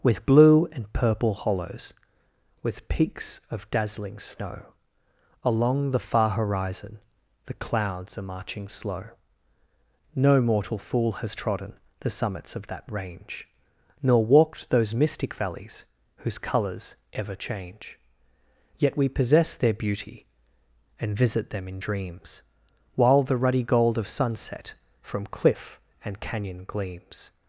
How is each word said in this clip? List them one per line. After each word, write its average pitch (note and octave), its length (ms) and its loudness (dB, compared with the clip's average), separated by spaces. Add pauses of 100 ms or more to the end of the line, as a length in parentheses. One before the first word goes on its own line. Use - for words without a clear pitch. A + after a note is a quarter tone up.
With A#2+ 220 2
blue D#3 460 8
and A2+ 220 -10
purple A2+ 420 0
hollows, F#2 580 -6 (680)
With - 260 -6
peaks - 500 -2 (120)
of - 180 -8
dazzling G#2 480 -4
snow, - 460 -10 (800)
Along B2+ 480 0
the B2+ 80 0
far A2 320 2
horizon G2 680 -4 (480)
The - 80 -10
clouds G2 640 -4
are G2+ 60 -8
marching F#2+ 440 -10
slow, G2 420 -8 (1040)
No C#3 260 4
mortal G#2+ 380 0
fool A#2 340 -2
has - 220 -6
trodden F#2+ 380 -6 (260)
The - 100 -4
summits G2 460 -4
of G2 100 -8
that - 240 -12
range, F#2+ 580 -10 (540)
Nor B2 240 4
walked D3 460 4
those A2+ 240 2
mystic C3+ 400 0
valleys G2 500 -8 (320)
Whose - 220 -6
colors G2+ 560 -4 (180)
ever G2+ 220 -8
change; F#2+ 640 -12 (760)
Yet C#3 200 0
we C#3 120 2
possess C#3+ 480 4
their A2+ 180 2
beauty, - 520 -6 (720)
And G#2+ 160 -2
visit A2+ 340 2
them F#2+ 160 -6
in F#2+ 140 -8
dreams, F#2 640 -6 (540)
While C3 260 6
the B2+ 160 0
ruddy B2+ 240 2
gold A#2 340 4
of G#2+ 100 -4
sunset - 680 -4 (260)
From G2+ 240 -8
cliff - 540 0 (260)
and G2+ 140 -8
canyon F#2+ 480 -8
gleams. - 640 -8 (180)